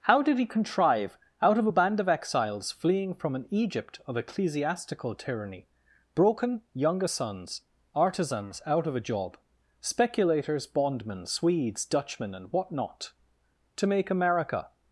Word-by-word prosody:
How 280 - +8
did 290 -3 +3
he 250 - +2
contrive, 220 -1 +2 0.3
out 215 - +7
of 225 - +3
a - - +5
band 200 +2 +4
of 200 - -1
exiles 105 - 0
fleeing 185 +2 +1
from 155 -6 -3
an 130 - -7
Egypt 210 0 -2
of 130 -3 -7
ecclesiastical 155 +5 -3
tyranny, 105 -8 -8 0.5
broken 225 +6 +3
younger 165 +7 +1
sons, 100 - -4 0.3
artisans 135 - 0
out 160 +2 +1
of 155 - -2
a 125 - -1
job, 100 -5 -4 0.4
speculators, 165 - +1
bondmen, 120 - -2
Swedes, 150 - +1
Dutchmen, 140 - -3
and 95 0 -14
what 185 +2 0
not, 125 - -6 0.6
to 200 - +1
make 195 -1 +1
America? 175 -4 +1
160 Hz, 140 wpm, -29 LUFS, 120-195 Hz, 0.6 s, How